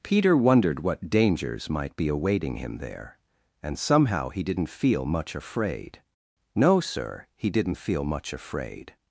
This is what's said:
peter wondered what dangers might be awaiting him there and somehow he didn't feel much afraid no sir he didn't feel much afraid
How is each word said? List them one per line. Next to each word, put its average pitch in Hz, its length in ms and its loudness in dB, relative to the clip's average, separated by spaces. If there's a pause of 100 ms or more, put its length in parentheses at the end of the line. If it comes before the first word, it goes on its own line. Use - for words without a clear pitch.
peter 190 320 4
wondered 117 460 6
what 82 280 -4
dangers 80 600 2
might 73 260 -4
be 80 120 -2
awaiting 76 500 -2
him 60 200 -8
there 52 400 -12 (440)
and 73 160 -6
somehow 107 520 2
he 92 140 -6
didn't 90 240 -2
feel 92 380 0
much 78 300 -2
afraid 78 640 -6 (560)
no 170 240 6
sir - 480 -8 (100)
he 110 120 -2
didn't 87 260 0
feel 76 280 -2
much 73 300 -4
afraid 62 600 -10 (160)